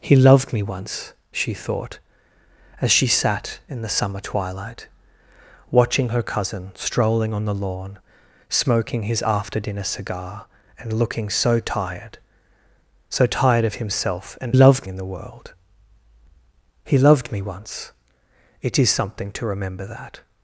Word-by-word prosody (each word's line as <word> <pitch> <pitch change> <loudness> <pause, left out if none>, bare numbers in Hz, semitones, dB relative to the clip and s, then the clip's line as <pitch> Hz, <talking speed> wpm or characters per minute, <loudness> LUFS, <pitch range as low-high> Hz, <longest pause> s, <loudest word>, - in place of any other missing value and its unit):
"He 140 - +6
loved 135 0 +8
me 110 -4 -1
once," 95 -1 -7 0.2
she - - -2
thought, - - -7 0.8
as - - +2
she - - +7
sat - - +1
in 120 -4 -8
the 110 - -2
summer 100 -1 -1
twilight, 95 +3 -6 0.8
watching 125 +1 +3
her 120 0 -1
cousin 95 -2 -5
strolling 110 0 0
on 105 +1 -3
the 105 - -2
lawn, 95 0 -7 0.5
smoking 115 -1 +1
his 115 +1 -2
after 105 0 -1
dinner 100 -1 -6
cigar, 95 +1 -6 0.3
and 115 -2 -7
looking 115 -1 -2
so 115 +3 +2
tired - - -6 0.9
so 125 - +4
tired 120 -1 +3
of 110 -2 0
himself 100 -4 -4
and 125 -1 -7
loved 135 0 +7
in 95 - -9
the 95 0 -8
world. 95 -2 -12 1.3
"He 140 - +2
loved 135 -3 +6
me 100 - -4
once; 100 +1 -9 0.7
it - - 0
is - - +5
something 100 0 -1
to 120 - -5
remember 95 -2 -5
that." - - -13
105 Hz, 140 wpm, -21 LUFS, 95-120 Hz, 1.3 s, loved